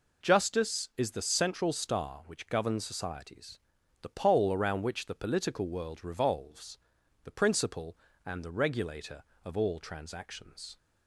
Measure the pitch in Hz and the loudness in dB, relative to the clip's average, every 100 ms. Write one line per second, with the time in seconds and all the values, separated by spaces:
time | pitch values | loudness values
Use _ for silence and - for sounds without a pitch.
0 | _ _ - 196 - 226 220 - - - | _ _ 6 6 8 2 2 -2 -6 -2
1 | 113 - - - 180 - 175 147 - 107 | -2 0 0 2 2 2 0 0 0 0
2 | 69 71 78 82 - 113 110 110 - - | -2 -8 -14 -14 -2 0 2 0 -2 -6
3 | 92 73 - - - - _ _ _ _ | -6 -6 -12 -18 -18 -20 _ _ _ _
4 | - - 202 165 98 95 101 98 113 - | -14 2 6 6 6 4 2 2 -2 -4
5 | - 98 107 170 - - 92 90 82 80 | -8 -6 -2 0 -2 -2 -4 -2 -6 -8
6 | 87 87 131 78 71 76 - - _ _ | -8 0 2 0 -6 -18 -18 -18 _ _
7 | _ _ - - 208 208 110 - 80 - | _ _ -16 2 2 4 -2 -4 -10 -14
8 | _ _ - 90 82 87 151 120 85 76 | _ _ -8 -6 -6 0 2 2 -2 -6
9 | - 73 _ _ 90 90 107 82 - 80 | -12 -14 _ _ -6 0 0 0 -8 -10
10 | 80 85 - - - - - - _ _ | -8 -12 -12 -14 -16 -16 -16 -16 _ _